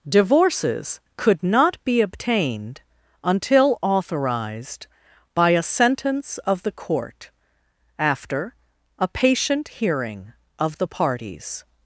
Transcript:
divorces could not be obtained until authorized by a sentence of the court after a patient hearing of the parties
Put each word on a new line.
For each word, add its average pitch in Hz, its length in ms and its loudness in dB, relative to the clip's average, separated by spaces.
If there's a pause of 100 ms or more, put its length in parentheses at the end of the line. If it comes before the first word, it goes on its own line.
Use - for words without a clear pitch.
divorces 196 920 2 (160)
could 196 280 2
not 240 400 2
be 240 180 2
obtained 139 800 -4 (420)
until 262 580 4
authorized 131 1040 -4 (480)
by 170 160 4
a 170 120 2
sentence 269 760 -2
of 190 240 -2
the 208 80 -4
court - 580 -6 (720)
after 151 560 -2 (420)
a 185 100 0
patient 277 600 0
hearing 117 680 -4 (240)
of 156 200 -2
the 180 100 -2
parties 120 760 -6 (220)